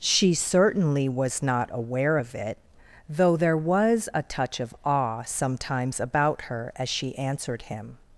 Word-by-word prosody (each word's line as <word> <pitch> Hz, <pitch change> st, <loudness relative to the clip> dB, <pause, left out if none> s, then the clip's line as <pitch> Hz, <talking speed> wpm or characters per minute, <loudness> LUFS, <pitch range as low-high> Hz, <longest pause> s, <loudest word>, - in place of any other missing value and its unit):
She 190 Hz, -5 st, +6 dB
certainly 175 Hz, -5 st, +3 dB
was 130 Hz, 0 st, -2 dB
not 125 Hz, -2 st, 0 dB
aware 130 Hz, +6 st, 0 dB
of 120 Hz, -6 st, -2 dB
it, -, -, -7 dB, 0.5 s
though 170 Hz, +2 st, +4 dB
there 165 Hz, -1 st, +3 dB
was 210 Hz, +8 st, +3 dB
a 155 Hz, -, -1 dB
touch 130 Hz, -2 st, -4 dB
of 120 Hz, -1 st, -7 dB
awe 130 Hz, -6 st, 0 dB
sometimes 130 Hz, -1 st, -2 dB
about 145 Hz, +5 st, +1 dB
her 120 Hz, -1 st, -7 dB
as 130 Hz, -, -4 dB
she 130 Hz, +1 st, -3 dB
answered 135 Hz, -3 st, -4 dB
him. 115 Hz, +3 st, -12 dB
135 Hz, 155 wpm, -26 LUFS, 125-160 Hz, 0.5 s, She